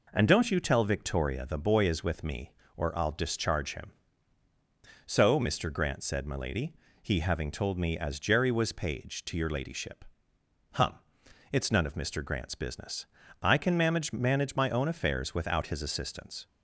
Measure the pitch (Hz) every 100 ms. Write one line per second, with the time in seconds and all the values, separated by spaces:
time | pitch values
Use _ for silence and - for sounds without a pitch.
0 | - - 104 202 233 180 - 123 104 101
1 | - 90 73 65 67 78 85 110 95 78
2 | 87 78 80 64 - _ _ - 82 -
3 | 78 76 82 - - 76 73 - - -
4 | _ _ _ _ _ _ _ _ - -
5 | - - 107 143 90 - 80 71 76 67
6 | - 69 71 69 64 87 156 - _ _
7 | - 92 82 80 76 - 101 90 85 82
8 | 78 69 - 113 127 113 113 - 87 65
9 | - - - 82 80 73 65 - - -
10 | - _ _ _ _ _ _ - 110 -
11 | _ _ - - - 135 - 104 76 -
12 | 69 78 69 67 - - 65 - - -
13 | - _ - - 92 143 180 175 160 165
14 | 151 - 123 139 135 - 131 117 147 160
15 | 80 65 67 87 87 85 - 73 73 -
16 | - - - - - _